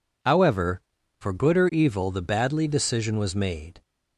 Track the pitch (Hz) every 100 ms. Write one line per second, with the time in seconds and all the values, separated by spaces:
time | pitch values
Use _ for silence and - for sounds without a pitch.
0 | _ _ 127 170 180 98 87 95 _ _
1 | _ _ 104 92 139 175 180 160 156 98
2 | 95 95 87 104 127 151 156 147 - 117
3 | 110 107 101 98 95 82 80 - _ _
4 | _